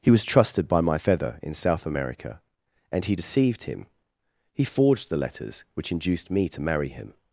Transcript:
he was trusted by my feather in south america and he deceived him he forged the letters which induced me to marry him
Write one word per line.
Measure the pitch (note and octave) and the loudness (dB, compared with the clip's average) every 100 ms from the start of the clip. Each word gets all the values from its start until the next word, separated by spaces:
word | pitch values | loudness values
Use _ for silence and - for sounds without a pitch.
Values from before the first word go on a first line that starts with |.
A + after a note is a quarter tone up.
he | - | 6
was | A#2 | 4
trusted | - C3+ A2 - D#2 | 6 4 4 0 2
by | E2+ | 2
my | E2 | 2
feather | D#2 - F2 A#1 D#2 | 0 2 0 -2 -8
in | D2 | -10
south | D#2 F2+ E2+ D#2+ | -4 -2 -2 -4
america | D2 C2 B1 - G#1+ _ _ _ _ _ | -6 -6 -8 -14 -16 _ _ _ _ _
and | F2+ | -4
he | F#2+ | -2
deceived | F#2 - - C3 A2+ | -4 0 2 2 0
him | - - - _ _ _ _ _ _ | -8 -10 -14 _ _ _ _ _ _
he | - | -4
forged | C3+ - C#3 B2+ - | -2 4 4 4 0
the | D2+ | -4
letters | B1+ - G#1+ - - | -4 -8 -12 -12 -10
which | - - | -10 -4
induced | E2+ F2+ F2 - | -2 0 -2 0
me | G2 F#2 | -2 -2
to | - | -4
marry | D#2 D#2 C#2 | -2 -2 -4
him | B1+ G1+ _ _ | -10 -16 _ _